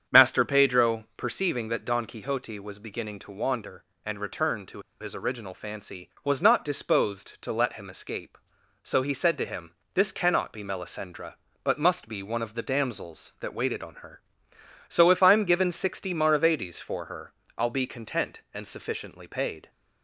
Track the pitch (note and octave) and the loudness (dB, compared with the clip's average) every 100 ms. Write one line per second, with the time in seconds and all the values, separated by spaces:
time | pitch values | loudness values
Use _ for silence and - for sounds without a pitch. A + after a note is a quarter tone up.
0 | _ C3 B2+ - A#2 C#3 C#3 B2 A#2 A2+ | _ 8 8 4 2 4 4 4 4 0
1 | G#2+ - - - F#3+ B2 A2 A2+ A2 A#2+ | -6 -6 -6 -2 -2 -2 -2 -4 -2 -2
2 | A2 A2+ G2 C#3 - G#2 G2+ G2+ G#2+ A#2 | -4 -8 -4 -4 -4 -10 -8 -10 -8 -6
3 | A2 G2+ - G2 B2 B2 G2 F#2 _ _ | -6 -8 -10 -4 -2 -2 -6 -14 _ _
4 | G#2+ G#2 G2+ - D#3 A2+ F#2+ G#2 - _ | -8 -6 -6 -2 -2 -2 -8 -14 -14 _
5 | G#2+ G2 A2+ B2+ G2+ F#2 G#2+ G#2 - F#2 | -8 -4 -4 -4 -8 -8 -8 -8 -10 -14
6 | F2+ _ C#3 C3+ F#3+ A#3 - C#3 - D3+ | -14 _ -2 2 4 2 0 -6 2 4
7 | A2 G2 - - - A2 A#2+ - G2 F2+ | 4 -2 -14 -10 -4 0 0 -2 -10 -10
8 | - G#2+ F2+ - _ _ _ _ - C#3 | -6 -8 -8 -20 _ _ _ _ 0 0
9 | C#3+ C#3 F3 C#3+ G#2+ F#2+ E2+ _ _ - | 2 2 2 2 -4 -4 -10 _ _ 0
10 | G3+ - F3 D#3+ - A2 G2+ F#2+ F2 - | 0 2 2 2 0 -6 -4 -4 -4 -6
11 | F#2 F2+ E2+ - _ _ C#3 C3+ D#3+ F3+ | -8 -8 -12 -14 _ _ 0 4 2 2
12 | - G2+ G2 A#2 A2 A2 A2+ C3+ C3 G#2 | -6 -8 -2 -2 -2 -4 -2 0 0 -4
13 | E2+ D#2+ - _ A2+ A2 B2+ A2+ E2 - | -10 -10 -14 _ -6 -2 -2 -2 -8 -12
14 | E2 - _ _ _ - - - - - | -16 -18 _ _ _ -20 -20 -20 -4 6
15 | E3+ F3+ F#3 G#3+ F3+ E3+ F3+ - F#3 - | 8 8 8 8 4 2 2 0 -2 -2
16 | F#3+ E3+ D#3 D3+ D#3+ D#3 F2+ - - F#2 | -4 2 4 4 4 2 -4 -10 -4 -4
17 | E2+ E2+ D#2+ _ _ - A#2+ B2+ B2+ B2 | -4 -10 -12 _ _ -2 0 0 -4 -6
18 | A2 - - - _ G#2 G#2 - - A2 | -4 -4 -4 -8 _ -12 -10 -8 -6 -6
19 | G2 - F2+ - C3 D#2+ - _ _ _ | -6 -14 -10 -4 -4 -4 -16 _ _ _